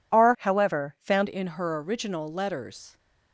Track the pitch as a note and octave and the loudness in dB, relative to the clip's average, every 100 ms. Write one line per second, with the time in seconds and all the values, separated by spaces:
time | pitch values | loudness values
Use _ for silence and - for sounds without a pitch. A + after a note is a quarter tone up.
0 | _ A3 A#3 B3 G3+ F#3+ G3+ D3+ C#3+ _ | _ 6 6 4 0 2 2 0 -4 _
1 | - G3 G3+ F#3+ F#3 D#3+ F3 D#3 D3+ A#3 | 0 0 0 -4 -8 -4 -4 -4 -4 -6
2 | A3 F3 D#3 E3+ G3 D#3 G2+ - - _ | -4 -6 -6 -6 -4 -4 -8 -14 -20 _
3 | _ _ _ | _ _ _